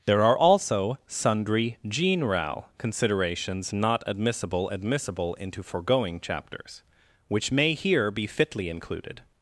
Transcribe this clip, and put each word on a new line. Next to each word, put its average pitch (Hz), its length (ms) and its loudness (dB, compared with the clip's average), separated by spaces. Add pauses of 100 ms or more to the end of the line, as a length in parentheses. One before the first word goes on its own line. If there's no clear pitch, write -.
There 104 180 6
are 117 140 6
also 131 600 4 (100)
sundry 110 760 0
gene 165 380 0
ral 85 540 -2
considerations 95 960 -2
not 110 340 2
admissible 101 640 -2
admissible 95 680 -4
into 95 300 -10
foregoing 90 560 -2
chapters, - 640 -10 (420)
which 104 240 -2
may 147 240 2
here 143 380 2
be 107 160 -4
fitly - 400 -2
included. - 540 -8 (200)